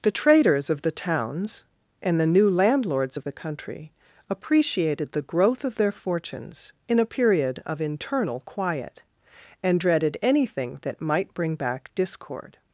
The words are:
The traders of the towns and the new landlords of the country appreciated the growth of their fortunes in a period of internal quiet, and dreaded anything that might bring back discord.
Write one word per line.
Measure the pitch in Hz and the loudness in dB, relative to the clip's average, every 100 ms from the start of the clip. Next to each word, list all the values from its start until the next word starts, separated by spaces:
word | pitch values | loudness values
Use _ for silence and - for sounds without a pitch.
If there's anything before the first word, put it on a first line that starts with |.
The | 220 | 0
traders | - 302 311 233 143 143 | 2 6 6 6 2 0
of | 147 | -2
the | 165 | -2
towns | - 175 160 117 147 208 - _ _ _ _ | -4 -2 -2 -2 -6 -8 -10 _ _ _ _
and | 185 165 | 0 2
the | |
new | 160 180 208 | 4 4 4
landlords | 180 202 277 214 135 131 | 4 2 2 0 -2 -2
of | 139 | -4
the | 143 | -10
country | - 160 151 - - 156 _ _ _ _ | -10 -10 -10 -10 -12 -14 _ _ _ _
appreciated | 190 - 311 302 - 160 147 147 | -10 2 2 2 0 0 0 -2
the | 151 | -4
growth | 139 170 196 254 | -2 2 2 2
of | 262 226 | -6 0
their | 208 | -2
fortunes | - 185 170 - 131 117 - - _ - | 0 -6 -6 -6 -12 -12 -16 -18 _ -2
in | 233 | 0
a | |
period | 226 - 240 180 135 127 | 0 2 4 4 2 -4
of | - 156 | -8 -4
internal | 151 151 - 269 180 120 | -4 -6 -4 -2 -2 -4
quiet, | - - 185 151 - - _ _ _ - - _ | -8 -6 -4 -4 -8 -16 _ _ _ -20 -20 _
and | 185 175 | 0 2
dreaded | 180 160 156 151 | 4 2 2 0
anything | 240 294 254 - 123 143 | 2 2 0 -2 -6 -6
that | 139 - | -8 -6
might | 156 156 196 | -2 -2 -2
bring | - 165 | -4 -4
back | 156 127 127 - | -2 -4 -4 -6
discord. | - 180 - - 127 - _ _ | -4 -4 -6 -12 -14 -14 _ _